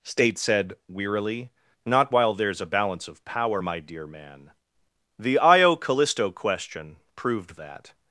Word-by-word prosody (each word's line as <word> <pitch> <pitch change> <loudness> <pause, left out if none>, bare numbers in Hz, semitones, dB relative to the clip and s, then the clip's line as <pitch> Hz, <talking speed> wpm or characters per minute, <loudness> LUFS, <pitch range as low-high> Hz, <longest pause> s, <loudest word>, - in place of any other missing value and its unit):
State 115 -2 +1
said 100 -3 0
wearily: 105 +5 -5 0.3
"Not 130 +2 +2
while 120 -3 +3
there's 100 -3 -3
a - - -5
balance 100 -3 -2
of - - -20
power, 115 -4 -3
my 85 -2 -5
dear 80 0 -14
man. 75 -1 -20 0.7
The 125 +5 +1
Io 175 0 +8
Callisto 145 -9 0
Question 75 -2 -6 0.2
proved 115 -8 -5
that. - - -18
105 Hz, 140 wpm, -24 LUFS, 85-120 Hz, 0.7 s, Io